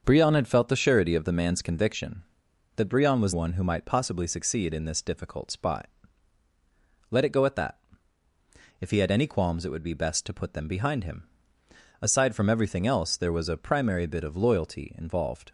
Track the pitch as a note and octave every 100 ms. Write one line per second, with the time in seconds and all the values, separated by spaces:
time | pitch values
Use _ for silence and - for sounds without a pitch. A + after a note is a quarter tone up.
0 | - D3 D#3 D3+ A#2+ A#2+ A#2 C3 - A#2+
1 | E2+ E2 D#2+ E2+ F2 F2 - E2 G#2+ -
2 | - F#2 - _ _ _ _ - G2 B2
3 | C#3+ C3 G2+ F2 E2 F2 F2+ E2 - B2+
4 | C3 F2 F2 E2+ - A#2+ E2+ D#2 D#2+ D#2
5 | - E2+ - - - - F2+ B1 - _
6 | - _ _ _ _ _ _ _ _ _
7 | _ C#3 C3+ C#3 C3+ - D#2+ - _ -
8 | _ _ _ _ _ - - _ F#2 G#2
9 | F#2 G2+ D3 - F2+ E2 E2+ D#2 E2 D#2
10 | D#2+ - - - F2+ - D#2 F#2 C#3 C#3+
11 | E2+ - - _ _ _ _ - _ _
12 | - - C3 A2 G2+ A2+ G#2 F2+ G#2+ B2
13 | D#2 - F2 E2 D#2+ D#2+ - D3 B2 F2+
14 | E2+ E2 D#2 E2+ A#2 G2+ D2+ - - -
15 | E2 F2+ C#2+ - -